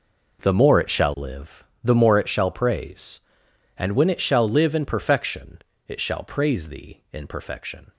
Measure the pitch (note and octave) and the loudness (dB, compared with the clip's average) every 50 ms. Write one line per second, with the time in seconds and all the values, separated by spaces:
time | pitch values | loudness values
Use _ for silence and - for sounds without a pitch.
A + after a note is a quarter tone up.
0 | _ _ _ _ _ _ _ _ - G2 F#2 G2 C3 D3 B2+ F2 - - - - | _ _ _ _ _ _ _ _ 0 2 4 6 6 6 6 4 2 0 0 0
1 | E2+ D2 D2 D2 C#2+ C2 C2 C#2 C#2+ - - - _ _ _ _ - A#2 B2 A#2+ | 0 0 0 -4 -8 -8 -10 -10 -12 -14 -18 -20 _ _ _ _ 0 2 4 6
2 | A#2 A2+ G#2 G#2 G2 - - G#2+ G2 F#2 - - A#2+ B2 G#2+ D2+ - D2 D2+ - | 6 6 6 4 2 0 -2 0 0 0 0 -2 -2 -2 -2 -2 -6 -10 -12 -14
3 | - - - - _ _ _ _ _ _ _ _ _ _ _ - - G2 G2+ A#2+ | -12 -14 -14 -16 _ _ _ _ _ _ _ _ _ _ _ -6 -4 -2 2 2
4 | D#3+ F#3+ F3+ - - - C#3+ B2 A2+ G#2 A2 D3 E3 D3+ D3 D#3+ D3 - - G#2 | 2 2 0 -2 -2 0 2 2 2 4 2 2 2 2 0 -2 -2 -2 -4 -4
5 | - - C#3+ B2+ - - - - C2 - - - _ _ _ _ _ - - - | 0 0 0 0 0 -8 -10 -10 -14 -16 -20 -20 _ _ _ _ _ -12 -8 -8
6 | - - E2+ D#2+ D2+ - - - C#3+ D3+ B2+ F#2 D#2 D#2 C#2+ - - - - _ | -4 -6 -6 -6 -8 -8 -4 -2 0 0 0 -2 -4 -8 -12 -14 -14 -16 -20 _
7 | _ _ - D2+ D2 - - D2+ - - C#2 - - - - C#2+ - - _ | _ _ -12 -12 -10 -8 -10 -10 -8 -10 -12 -10 -10 -14 -14 -14 -18 -20 _